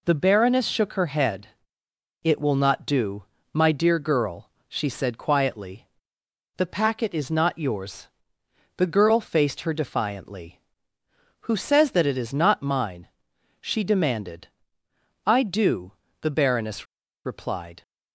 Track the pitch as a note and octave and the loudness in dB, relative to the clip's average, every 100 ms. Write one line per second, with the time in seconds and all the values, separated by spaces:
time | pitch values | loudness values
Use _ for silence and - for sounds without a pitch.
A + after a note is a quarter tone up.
0 | - D#3 F#3 G#3 A#3+ B3+ B3 - G#3 - | 0 2 4 4 4 2 0 -2 -2 0
1 | E3+ D3 B2+ G2 - _ _ _ _ _ | -2 0 0 -2 -14 _ _ _ _ _
2 | _ _ D#3+ D#3 D3 C#3 C#3 C3 - C#3+ | _ _ -2 0 2 2 2 0 0 0
3 | G#2 G2+ - _ _ D3+ D#3+ C#3+ E3+ E3 | 0 -6 -14 _ _ 0 2 2 0 0
4 | D3 C3+ G#2 F2 - _ _ - C#3+ - | 0 0 0 -6 -16 _ _ -6 -6 -2
5 | B2+ A2+ - C#3+ C3+ A2 F#2+ G2 _ _ | -4 -4 0 2 0 -4 -12 -12 _ _
6 | _ _ _ _ _ - F3+ - A3 A3 | _ _ _ _ _ -6 -4 0 -2 0
7 | G#3+ E3 C3+ D#3+ E3 - C#3+ G#2 F#2+ - | -4 -4 -2 0 0 0 -4 -4 -6 -12
8 | - _ _ _ _ _ _ - F3+ G3 | -20 _ _ _ _ _ _ -4 0 4
9 | G#3+ A3+ - D#3+ D3 - E3 D3+ C#3+ B2 | 4 2 2 2 2 0 -6 -4 -2 -2
10 | G#2 G2+ - G2 E2+ _ _ _ _ _ | -2 -4 -10 -14 -14 _ _ _ _ _
11 | _ _ _ _ - A3 - C#4+ D4+ F3+ | _ _ _ _ -4 -4 2 4 4 2
12 | C#3+ C3 A#2 C#3 F3+ - C#3 C3+ G#2+ F2+ | 0 0 -4 0 2 2 -2 -2 -2 -6
13 | F2 _ _ _ _ _ - A3+ F#3+ G3 | -18 _ _ _ _ _ -6 -4 0 2
14 | D3+ A2+ F2+ E2 - _ _ _ _ _ | 2 -2 -6 -12 -18 _ _ _ _ _
15 | _ _ - B3 A3 F#3 G3+ G#2 F2+ _ | _ _ 0 2 2 0 2 0 -6 _
16 | _ _ D#3 D3 C3+ B2 G#2+ G#2 - _ | _ _ -4 2 2 2 -2 -8 -14 _
17 | _ _ B2+ - - F#2+ E2+ E2+ _ _ | _ _ -10 -8 -6 -6 -8 -18 _ _
18 | _ | _